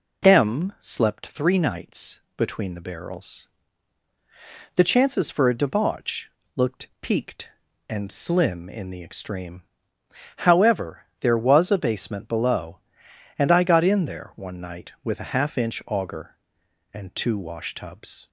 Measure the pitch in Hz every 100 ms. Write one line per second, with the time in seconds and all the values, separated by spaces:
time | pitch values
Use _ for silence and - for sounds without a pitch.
0 | _ _ 190 185 107 120 190 - - -
1 | 110 - - - 151 190 151 87 87 -
2 | - - _ - 113 - 95 87 87 82
3 | 92 92 - - - _ _ _ _ _
4 | _ _ _ _ - - - - 175 240
5 | 269 - - - 127 120 139 202 175 -
6 | - - - _ _ - 127 _ - _
7 | - 156 - - - _ _ _ - 107
8 | 98 - - 175 131 87 87 110 92 92
9 | 85 - - 95 90 90 _ _ _ _
10 | _ - - - 190 175 220 185 85 85
11 | _ _ 127 117 123 143 180 190 143 107
12 | - 101 - 113 123 107 82 90 _ _
13 | - - - - 143 175 180 165 175 202
14 | 143 82 76 - 95 90 87 87 - _
15 | 117 104 - 127 147 - 117 - - 104
16 | 92 82 76 _ _ _ _ _ _ 107
17 | 95 - 123 107 82 82 - - 87 85
18 | - - -